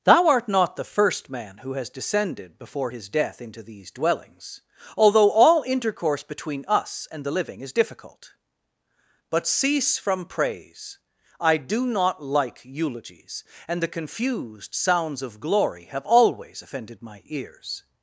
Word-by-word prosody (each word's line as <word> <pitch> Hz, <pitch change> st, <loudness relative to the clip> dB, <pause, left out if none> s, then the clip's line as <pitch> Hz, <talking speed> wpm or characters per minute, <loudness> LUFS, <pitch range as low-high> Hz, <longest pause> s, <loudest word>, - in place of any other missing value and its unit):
Thou 345 Hz, 0 st, +8 dB
art 245 Hz, -6 st, +4 dB
not 190 Hz, -3 st, +2 dB
the -, -, -4 dB
first 205 Hz, -8 st, +1 dB
man 110 Hz, -7 st, -10 dB
who 135 Hz, +1 st, -7 dB
has 130 Hz, -5 st, -5 dB
descended 135 Hz, -, -3 dB
before 135 Hz, -4 st, -6 dB
his 115 Hz, -4 st, -11 dB
death 150 Hz, +5 st, -1 dB
into 115 Hz, -1 st, -12 dB
these 100 Hz, -4 st, -16 dB
dwellings, -, -, -3 dB, 0.4 s
although 210 Hz, -1 st, +7 dB
all 310 Hz, +9 st, +7 dB
intercourse 220 Hz, -, -1 dB
between 145 Hz, -1 st, -8 dB
us 210 Hz, -, 0 dB
and 155 Hz, -3 st, -10 dB
the 140 Hz, -, -3 dB
living 185 Hz, 0 st, -4 dB
is 135 Hz, 0 st, -9 dB
difficult. 230 Hz, +7 st, -3 dB, 0.9 s
But -, -, -1 dB
cease 280 Hz, 0 st, +3 dB
from 190 Hz, -3 st, -2 dB
praise; 420 Hz, -, -5 dB, 0.4 s
I 160 Hz, -1 st, +5 dB
do 210 Hz, -, -2 dB
not 185 Hz, -9 st, 0 dB
like 140 Hz, -2 st, -1 dB
eulogies 135 Hz, -2 st, -7 dB, 0.2 s
and 170 Hz, +1 st, -3 dB
the 170 Hz, -, 0 dB
confused 165 Hz, -, -5 dB
sounds 165 Hz, -7 st, +1 dB
of 115 Hz, -5 st, -9 dB
glory 150 Hz, -, 0 dB
have 135 Hz, 0 st, -7 dB
always 235 Hz, +1 st, +4 dB
offended 120 Hz, -3 st, -11 dB
my 105 Hz, -3 st, -15 dB
ears. 145 Hz, -4 st, -8 dB
155 Hz, 150 wpm, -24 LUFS, 130-210 Hz, 0.9 s, Thou